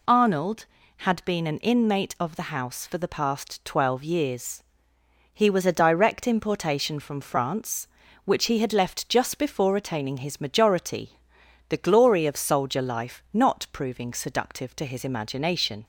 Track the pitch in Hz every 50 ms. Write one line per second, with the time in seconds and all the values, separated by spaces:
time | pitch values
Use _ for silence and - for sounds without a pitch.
0 | _ - 240 247 247 226 180 143 156 196 220 - - _ _ _ _ _ _ _
1 | - 196 180 170 _ - 180 170 165 156 151 - - 220 240 247 226 220 202 196
2 | 190 - - _ 175 160 160 - 165 - 160 135 127 123 - - - - - 170
3 | 175 170 - - 147 139 139 143 - - - - _ - - 156 139 127 131 131
4 | 143 156 170 175 147 131 123 123 - - - - _ _ _ _ _ _ _ _
5 | _ _ _ _ _ _ _ - 214 208 185 190 175 185 165 175 165 165 165 170
6 | 208 226 - - - 247 233 220 - 214 208 - - 160 143 143 - - 156 143
7 | - - 147 143 - - - 135 120 127 180 220 - - - - - _ _ _
8 | _ - - _ _ - 196 - - - 233 214 220 208 214 208 185 - - -
9 | - _ - 233 254 - - _ - 285 - - 196 190 190 202 196 - 180 151
10 | 139 135 139 131 131 147 - - 151 135 - - 220 214 190 170 _ - - 110
11 | 113 - _ _ _ _ _ _ _ _ _ _ _ _ 160 - - 175 196 226
12 | 247 247 214 170 156 147 139 - - - 156 143 139 131 - 139 131 127 120 113
13 | 117 123 - - _ _ - 214 262 262 - - - _ - - 147 127 123 -
14 | 120 120 117 - - 147 - 131 - - - - 135 123 _ - 160 127 131 123
15 | - 135 131 113 107 - - 131 143 170 180 - - - 110 101 120